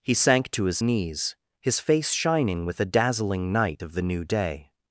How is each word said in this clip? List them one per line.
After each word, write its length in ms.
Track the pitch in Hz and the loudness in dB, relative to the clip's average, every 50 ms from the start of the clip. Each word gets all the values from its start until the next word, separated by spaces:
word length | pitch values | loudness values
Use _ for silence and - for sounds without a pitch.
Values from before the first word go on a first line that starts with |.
He 120 | _ - 120 | _ 0 0
sank 360 | - - 143 127 131 127 - | 2 4 4 4 4 2 -2
to 140 | - - 101 | -4 0 0
his 160 | 92 87 - | 0 0 0
knees, 560 | 117 120 120 110 90 82 78 - - - - _ _ _ _ _ | 0 0 0 0 -2 -4 -6 -8 -8 -8 -10 _ _ _ _ _
his 200 | - 131 117 - | -4 -2 -2 -2
face 320 | - - 156 156 151 - | 2 2 2 2 2 -2
shining 540 | - - - 165 165 160 135 104 90 85 85 | -4 -2 0 2 2 2 2 0 0 -2 -4
with 120 | 85 87 | -4 -2
the 80 | - 104 | -2 -4
dazzling 640 | 92 - 113 117 127 120 107 110 98 98 92 90 90 | 2 2 2 2 2 0 0 -2 -2 -2 -2 -2 0
night 320 | 98 113 113 90 76 _ | 0 0 0 0 -2 _
of 120 | 92 78 80 | -12 -6 -4
the 100 | 90 87 | -2 -2
new 220 | 90 90 87 85 | 0 -2 -2 -2
day. 460 | - 110 107 98 85 73 73 73 _ _ _ _ _ | -2 -2 -2 0 -2 -6 -8 -14 _ _ _ _ _